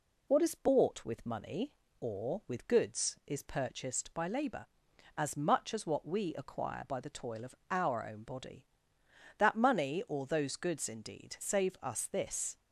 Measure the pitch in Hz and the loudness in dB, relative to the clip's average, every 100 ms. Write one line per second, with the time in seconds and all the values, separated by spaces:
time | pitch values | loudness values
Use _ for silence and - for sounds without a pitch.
0 | _ _ _ 285 330 - - 262 139 - | _ _ _ 4 4 2 4 6 6 2
1 | - 117 117 113 - 139 196 _ _ _ | -6 -6 -4 -6 -4 -4 -4 _ _ _
2 | 120 98 117 190 - 123 - 226 120 - | -6 -4 -4 -4 -4 -8 4 4 4 -2
3 | - - - 143 - - 123 - 131 - | -4 -4 -8 -8 -4 -2 -2 -4 -6 -6
4 | - - 170 247 294 - - _ _ - | -6 -4 -2 -2 -4 -6 -14 _ _ -20
5 | - - 151 - 151 254 - 220 175 147 | -12 -2 -2 2 4 4 2 -6 0 -2
6 | 147 196 185 - - - 131 123 120 131 | 0 -2 -2 -4 -8 -4 -4 -4 -6 -6
7 | 139 - 123 110 123 - _ 185 165 117 | -6 -8 -8 -8 -10 -14 _ 0 2 0
8 | 107 107 113 131 - - _ _ _ _ | -4 -10 -10 -10 -10 -16 _ _ _ _
9 | _ - - - 208 220 254 220 135 165 | _ -20 -20 4 4 6 4 4 2 -2
10 | - 143 131 160 139 - 175 151 - 113 | -2 -4 0 0 0 -2 -2 -2 -4 -6
11 | 107 98 - - - 202 190 - 131 - | -12 -14 -14 -10 0 2 2 -2 -6 -4
12 | - 196 - - - - _ | -4 -2 -2 -4 -6 -8 _